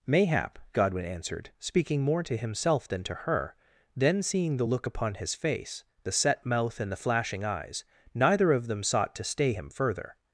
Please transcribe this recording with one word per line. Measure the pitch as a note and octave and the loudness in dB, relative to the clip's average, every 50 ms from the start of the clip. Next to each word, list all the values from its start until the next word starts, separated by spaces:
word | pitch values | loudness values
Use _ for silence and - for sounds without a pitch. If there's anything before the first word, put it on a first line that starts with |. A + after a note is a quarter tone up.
| _ | _
"Mayhap," | - C3+ F3 G#3 F3 D#3 G2+ - - _ - - - - | 2 4 4 4 4 4 2 0 -2 _ -16 -20 -4 2
Godwin | - G2 G2 F#2 F#2 F2 | 2 2 4 2 -2 -4
answered, | E2+ F#2 E2+ E2 - E2 E2 - - _ _ | -4 -6 -6 -6 -6 -8 -8 -8 -12 _ _
speaking | - - - F3+ D#3 - D#3 C#3+ | -12 0 0 0 2 2 0 0
more | C#3 C#3 D#3 F3 E3 | 2 2 0 0 0
to | - B2 | -2 -4
himself | A2 A2+ A2+ G#2+ - - E3 D#3 - - | -2 -2 -4 -6 0 2 2 2 2 0
than | - G2 F#2 F#2 | -4 -6 -4 -4
to | - F2 | -6 -8
her. | - - - D#3+ F#2 C2+ - - _ _ _ _ _ _ _ _ | -4 -2 0 0 0 0 -4 -10 _ _ _ _ _ _ _ _
Then | B2 C3 D3 F#3 G3+ F#3+ | 2 4 4 4 2 0
seeing | - - F#3+ F3 D#3+ C#3+ | 0 0 0 2 2 2
the | B2 A#2+ | 0 2
look | A2+ B2+ B2 - | 2 0 0 -2
upon | A#2+ - - A#2 A2 G2 | -4 -4 -2 -4 -4 -4
his | - F2+ - - | -4 -6 -8 -6
face, | - - D#3+ B2+ - - - - - _ _ _ _ _ | -4 -2 -2 -2 -2 -6 -10 -12 -14 _ _ _ _ _
the | - | -2
set | - - - C#3+ C3+ - _ | 0 2 2 2 2 0 _
mouth | B2+ A#2+ A#2 A#2 A#2 - - | -2 0 0 0 -2 -2 -6
and | A2 G2 | -4 -4
the | G2 - | -4 -4
flashing | - B2 A#2 A#2 A2+ - - F#2+ G2+ | -2 0 0 0 0 -2 -6 -4 -4
eyes, | G#2+ G2 D#2+ - - - - - _ _ _ _ - _ | -4 -4 -4 -6 -8 -10 -12 -12 _ _ _ _ -10 _
neither | A#2+ B2+ D#3 G3 G3 G3 E3+ | 2 4 4 4 4 4 4
of | C#3+ B2 A#2 | 4 4 2
them | A2+ A2 G#2 G2+ | -2 -4 -2 -2
sought | - - A2 G2+ - _ | 0 2 2 0 0 _
to | - - | -8 -8
stay | - - - C#3+ C3 | -6 -2 0 0 0
him | A2 G2 C#2+ C#2+ | 0 -2 -6 -10
further. | - - C3+ B2 - - - - - _ _ _ | -6 -2 -2 -2 -2 -4 -8 -12 -16 _ _ _